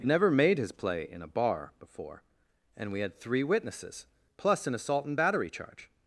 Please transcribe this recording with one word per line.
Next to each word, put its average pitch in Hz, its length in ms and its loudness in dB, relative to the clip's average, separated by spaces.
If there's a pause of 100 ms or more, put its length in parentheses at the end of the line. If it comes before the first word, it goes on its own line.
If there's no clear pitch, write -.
He 123 60 0
never 170 240 6
made 151 300 6
his 104 120 -4
play 87 380 -4
in 87 140 -12
a 82 40 -12
bar 90 520 -2
before, - 420 -14 (560)
and 104 140 -6
we 98 80 -4
had 101 180 -4
three 127 240 0
witnesses, 156 640 -4 (320)
plus 190 300 0
an 127 80 -2
assault 143 300 -2
and 147 120 -4
battery 160 320 2
charge. - 420 -14 (160)